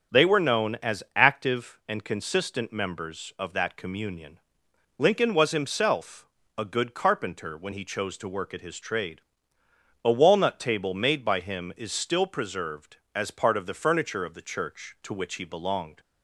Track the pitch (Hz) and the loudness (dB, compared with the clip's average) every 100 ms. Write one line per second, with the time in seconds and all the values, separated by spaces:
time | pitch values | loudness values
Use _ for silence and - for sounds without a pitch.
0 | _ 123 175 202 156 113 110 117 117 101 | _ 6 6 6 4 2 0 -2 -4 -4
1 | - 101 131 - 135 123 - - - 107 | -4 6 6 6 -2 -2 -6 -18 -8 -8
2 | - 104 - 185 - 131 113 107 98 85 | -4 -6 0 -2 0 -6 -6 -4 -4 -4
3 | 82 78 - - 95 95 87 - 92 95 | -10 -10 -16 -8 -4 -2 -2 -4 -8 -6
4 | 107 85 76 76 _ _ _ _ _ - | -6 -8 -14 -20 _ _ _ _ _ 2
5 | 156 226 233 170 156 160 139 - 208 98 | 2 4 2 4 4 2 -2 0 0 0
6 | - - _ _ _ - 104 113 120 - | -4 -20 _ _ _ -10 -2 -2 -2 2
7 | 190 202 95 82 85 78 95 101 92 - | 2 2 -4 -8 -12 -10 -10 -10 -8 -4
8 | 98 - 101 95 90 90 85 - - 113 | -6 -6 -8 -6 -6 -8 -12 -14 -6 -4
9 | 92 78 _ _ _ _ _ _ _ _ | -4 -10 _ _ _ _ _ _ _ _
10 | 117 120 165 202 156 - 127 107 95 92 | 2 8 8 8 4 0 -2 -2 -2 -2
11 | 123 151 110 95 90 92 90 - - - | 0 0 0 -2 -2 -8 -8 -10 -8 -6
12 | - 170 190 147 104 95 82 76 _ - | -2 -2 -2 -4 -6 -6 -8 -10 _ -20
13 | _ 101 104 - 120 104 92 95 156 165 | _ -6 -6 2 2 2 -4 -2 0 0
14 | 151 98 85 82 - - 80 - - - | -2 -4 -6 -8 -10 -6 -6 -8 -20 -18
15 | - 101 90 - 87 85 90 98 80 76 | -10 -6 -6 -8 -10 -6 -4 -4 -6 -18
16 | _ _ | _ _